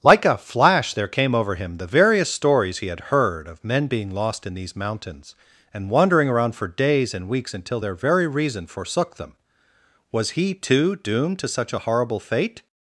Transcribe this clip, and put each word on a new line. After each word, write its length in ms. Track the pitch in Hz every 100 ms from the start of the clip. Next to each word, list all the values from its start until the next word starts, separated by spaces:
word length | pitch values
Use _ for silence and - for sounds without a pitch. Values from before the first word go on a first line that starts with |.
Like 220 | 139 208
a 120 | 185 117
flash 580 | - 120 156 180 120
there 120 | - 101
came 280 | - 135
over 200 | 120 101
him 220 | 87 92 85
the 80 |
various 480 | 90 127 208 214 170
stories 460 | - 147 139 92 90
he 80 | 95
had 240 | 85 -
heard 360 | 139 113 82 76
of 160 | 82
men 220 | 110 131
being 240 | 147 120 101
lost 380 | 95 110 - 101
in 80 |
these 200 | 92 92
mountains 600 | 98 101 110 - 71 - _ _ _ _
and 180 | 104 98
wandering 360 | 123 190 170 143
around 260 | 117 117
for 140 | - 92
days 460 | 85 135 143 123
and 160 | 95 92
weeks 240 | 127 -
until 260 | 101 87 120
their 160 | 104
very 320 | 90 131 180 170
reason 400 | 139 151 104 82
forsook 520 | - 92 175 175 -
them. 180 | 71 _ _ _ _ _ _ _ _
Was 220 | 113 107
he, 220 | 156 190
too, 420 | 190 - 131 170 196
doomed 420 | 107 113 156 190
to 100 | 127
such 240 | - 120
a 60 | 117
horrible 400 | - 117 117 107
fate? 420 | - 113 220 - _ _